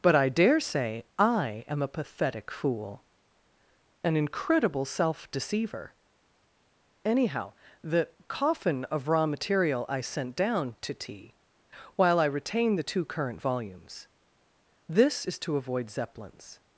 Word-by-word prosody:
But 175 -3 +7
I 135 -2 +6
dare 185 - +6
say 120 - -2
I 195 - +3
am 150 -1 -3
a 140 - +1
pathetic 130 -7 -4
fool 110 -8 -4 1.0
an 165 -2 +2
incredible 155 - +1
self 160 +3 -1
deceiver! 210 - -4 1.1
Anyhow 235 +1 +1 0.3
the 165 0 +1 0.2
"coffin" 240 - 0
of 150 0 -4
raw 160 0 +4
material 150 -3 +1
I 135 -1 -2
sent 125 0 -5
down 185 - 0
to - - -5
T - - -12 0.6
while 175 -3 +6
I 160 - +5
retain 205 +10 +1
the 155 -3 -3
two 185 -4 -1
current 135 -8 -5
volumes. 110 -10 -5 0.8
This 235 - +4
is 185 - -4
to 155 -4 -1
avoid 125 -3 -4
Zeppelins. 105 - -10
155 Hz, 130 wpm, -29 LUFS, 130-190 Hz, 1.1 s, But